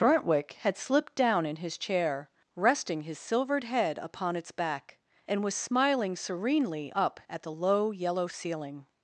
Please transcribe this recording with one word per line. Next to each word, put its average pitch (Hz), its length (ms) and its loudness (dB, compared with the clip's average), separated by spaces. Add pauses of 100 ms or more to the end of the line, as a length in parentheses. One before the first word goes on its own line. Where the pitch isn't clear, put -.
Brentwick 185 600 4
had 190 160 2
slipped 285 360 0
down 214 320 4
in 151 120 -4
his 165 200 -6
chair, 156 540 0 (240)
resting 185 480 2
his 156 160 -8
silvered 262 460 0
head 226 340 0
upon 175 360 -4
its 170 140 -6
back, 156 480 -4 (300)
and 202 160 0
was 202 120 -2
smiling 247 600 0
serenely 185 760 -2
up 185 260 0 (120)
at 165 100 -8
the 160 100 -10
low 196 420 2
yellow 180 360 -2
ceiling. 147 600 -8 (160)